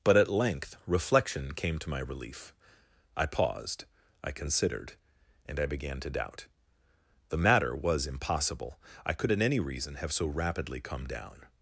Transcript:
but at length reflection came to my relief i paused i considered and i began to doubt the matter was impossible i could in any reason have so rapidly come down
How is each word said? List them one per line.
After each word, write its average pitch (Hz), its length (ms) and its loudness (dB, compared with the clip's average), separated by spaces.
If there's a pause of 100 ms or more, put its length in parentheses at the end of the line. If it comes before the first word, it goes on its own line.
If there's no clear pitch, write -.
but 101 140 8
at 101 100 8
length 98 500 0 (100)
reflection 87 640 2
came 82 260 -2
to - 100 -6
my 69 100 -2
relief 64 540 -10 (640)
i 80 100 0
paused - 600 -2 (380)
i - 80 -4
considered - 640 -2 (520)
and 71 140 -6
i 73 60 0
began 69 340 -6
to - 100 -6
doubt 64 380 -8 (840)
the - 80 0
matter 82 380 6
was 71 320 2
impossible 65 720 -4 (260)
i - 80 -2
could - 180 0
in 104 120 4
any 127 180 2
reason 69 360 -6
have 76 160 -4
so 82 140 0
rapidly 73 540 -2
come 65 260 -8
down 57 400 -10 (140)